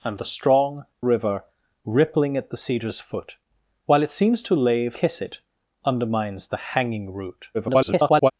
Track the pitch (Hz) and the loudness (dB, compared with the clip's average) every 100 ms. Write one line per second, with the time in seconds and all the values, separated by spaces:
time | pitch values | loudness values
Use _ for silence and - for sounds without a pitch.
0 | 120 104 - - 139 135 139 143 - _ | -8 -6 -8 -2 4 4 2 -6 -18 _
1 | 123 117 107 98 _ _ _ _ 113 117 | 0 2 0 -4 _ _ _ _ -2 2
2 | 156 160 143 139 - 120 - 120 113 - | 2 2 0 -2 -6 -10 -4 -4 -4 -8
3 | - 98 - - _ _ _ _ - 147 | -8 -10 -10 -20 _ _ _ _ 2 2
4 | 151 - 208 233 - 165 123 120 120 - | 2 2 2 2 0 2 2 2 -2 -2
5 | 170 - 92 - _ _ _ _ - 123 | -2 -2 -8 -12 _ _ _ _ -2 0
6 | 117 110 107 95 - - - 131 123 110 | 0 -2 -2 -6 -8 -8 -4 -2 -2 -4
7 | 98 95 95 - - 113 120 131 131 180 | -8 -8 -10 -12 -8 -6 2 2 2 0
8 | 147 151 139 | 4 4 4